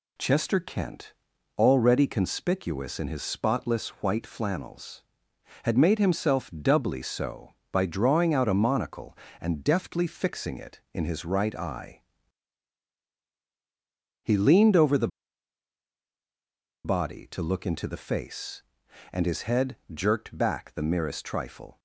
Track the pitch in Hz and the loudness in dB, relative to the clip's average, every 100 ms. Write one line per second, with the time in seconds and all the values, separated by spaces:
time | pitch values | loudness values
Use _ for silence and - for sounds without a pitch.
0 | _ - - 147 - 185 - - 80 - | _ -8 0 0 2 -2 -2 -6 -6 -8
1 | - _ _ _ _ - 113 135 117 123 | -18 _ _ _ _ 2 6 6 6 6
2 | 143 113 90 - - 190 - 69 67 - | 4 2 0 0 -4 -2 -4 -6 -6 -6
3 | 73 76 - - 117 123 - 117 - - | -4 -4 -8 -2 0 0 0 -2 -4 -4
4 | 98 107 - - 107 87 60 50 - - | -2 -2 -6 -6 -4 -4 -8 -14 -18 -18
5 | _ _ _ _ _ - - 113 165 208 | _ _ _ _ _ -6 0 4 4 4
6 | 202 170 151 135 - 80 98 151 117 65 | 2 2 2 0 -2 -2 2 2 2 -4
7 | - - 65 57 58 _ _ 95 95 90 | -6 -6 -6 -6 -16 _ _ -2 0 2
8 | 120 156 175 143 117 98 110 131 82 - | 2 2 2 2 2 2 2 0 -4 -8
9 | 57 - - - 85 78 98 180 - 170 | -14 -16 -20 -6 -4 0 2 0 0 -4
10 | 175 - 180 - - 64 55 - _ 92 | -4 -4 -6 -4 -8 -8 -14 -20 _ -4
11 | 80 80 82 95 107 - 85 60 50 - | -2 -4 -2 0 0 -4 -8 -8 -12 -18
12 | _ _ _ _ _ _ _ _ _ _ | _ _ _ _ _ _ _ _ _ _
13 | _ _ _ _ _ _ _ _ _ _ | _ _ _ _ _ _ _ _ _ _
14 | _ _ - 101 107 185 220 180 151 135 | _ _ 0 2 6 6 6 6 4 2
15 | 101 _ _ _ _ _ _ _ _ _ | 0 _ _ _ _ _ _ _ _ _
16 | _ _ _ _ _ _ _ _ - 92 | _ _ _ _ _ _ _ _ -2 -2
17 | 78 50 - - 82 92 92 82 82 80 | -2 -6 -10 -6 -2 -2 -2 -4 -4 -8
18 | - 87 64 - - - _ _ _ - | -4 -6 -4 -12 -12 -14 _ _ _ -20
19 | - 92 87 80 - 120 131 113 - 76 | -8 -2 -2 -2 -2 0 -2 -6 -14 -2
20 | 98 113 - 78 113 78 - - 78 87 | 0 0 -4 -2 -2 -2 -8 -4 0 0
21 | 78 - - 92 64 - 53 _ | -2 -6 -6 -6 -8 -14 -18 _